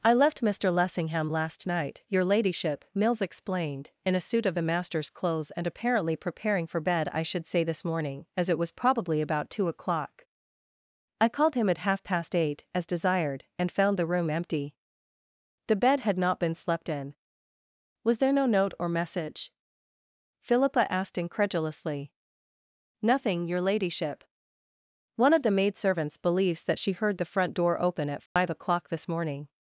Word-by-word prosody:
"I 230 +2 +7
left 290 +4 +4
Mister 205 -3 +2
Lessingham 170 -3 0
last 160 +3 -3
night, 175 -5 -3
your 185 -3 +2
ladyship," 185 -7 +1
Mills 220 +3 +1
explained, 170 -7 -4
"in 185 -1 +2
a 185 - +1
suit 230 +4 +1
of 185 - 0
the 175 - 0
master's 165 -2 -1
clothes 160 -4 -3
and 175 0 -4
apparently 200 -3 0
preparing 180 +2 -2
for 165 0 -4
bed 165 -2 +1
I 160 - 0
should 165 +1 -1
say 170 -1 +1
this 165 0 -3
morning, 160 -3 -3
as 180 0 +1
it 170 -3 +2
was 170 0 -1
probably 230 -10 +1
about 150 -1 -2
two 200 -4 0
o'clock. - - -4 0.9
I 225 - +7
called 295 +4 +2
him 220 -5 +3
at 175 - +2
half 195 +3 0
past 175 -2 -1
eight, 150 -3 0
as 180 -2 -2
desired, 175 -6 0
and 180 0 -1
found 200 0 +3
the 175 -2 +1
room 175 -1 0
empty. 150 -3 -3 0.9
The 220 - +4
bed 255 +6 +4
had 205 -5 0
not 185 0 +1
been 165 -2 0
slept 165 -1 -3
in." 140 -2 -5 0.9
"Was 230 0 +3
there 270 0 +4
no 275 -1 +4
note 195 -5 +3
or 175 0 -2
message?" 170 - -3 0.9
Philippa 245 -1 +3
asked 185 0 -2
incredulously. 160 - -2 0.9
"Nothing, 215 -8 +2
your 180 +1 0
ladyship. 190 -2 -1 0.9
One 265 +6 +6
of 325 - +6
the 225 - +3
maid 195 +1 +2
servants 165 -7 0
believes 175 -1 +1
that - - 0
she 195 - +2
heard 205 +1 -1
the 175 -2 -4
front 185 -3 +1
door 175 0 +1
open 175 -5 0
at 145 - -6
five 180 0 +1
o'clock 175 +2 -2
this 165 0 -4
morning." 150 -4 -4
175 Hz, 170 wpm, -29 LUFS, 165-200 Hz, 0.9 s, I